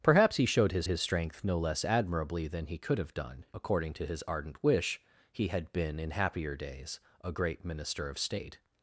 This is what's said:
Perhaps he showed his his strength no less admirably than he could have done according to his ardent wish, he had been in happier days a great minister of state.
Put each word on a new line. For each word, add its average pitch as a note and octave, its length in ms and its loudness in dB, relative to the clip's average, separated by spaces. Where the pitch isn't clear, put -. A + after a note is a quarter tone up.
Perhaps G3 340 6
he C3 80 6
showed G#2+ 260 4
his F2+ 160 0
his F2+ 160 0
strength E2+ 420 0
no F2+ 160 2
less D#2+ 240 0
admirably E2+ 640 0
than E2 200 -6
he D#2+ 100 -6
could - 220 0
have D#2 140 -4
done C2 400 -8
according E2 420 0
to - 100 -4
his D#2 180 -6
ardent D2+ 400 -6
wish, C#3 380 2
he G#2+ 160 -2
had E2+ 240 -4
been D#2 280 -2
in D#2+ 120 -4
happier D#2+ 460 -2
days C2+ 420 -10
a F2+ 80 -4
great E2 320 -2
minister D2+ 460 -6
of C#2 100 -8
state. - 400 -6